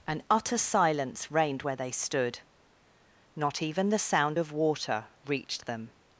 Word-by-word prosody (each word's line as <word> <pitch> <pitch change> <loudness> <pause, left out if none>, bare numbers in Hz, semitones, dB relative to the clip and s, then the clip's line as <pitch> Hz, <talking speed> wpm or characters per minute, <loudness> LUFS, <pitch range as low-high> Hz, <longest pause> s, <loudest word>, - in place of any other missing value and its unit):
An 155 -1 -4
utter 225 +3 +3
silence 155 - +2
reigned 150 -3 +1
where 140 -2 -3
they 130 -1 -6
stood. 125 -1 -1 1.0
Not 145 0 -2
even 190 +6 0
the 215 0 +2
sound 150 -1 +3
of 165 -3 -1
water 150 -8 0 0.2
reached 140 -2 -4
them. 115 -1 -8
150 Hz, 145 wpm, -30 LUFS, 130-160 Hz, 1.0 s, utter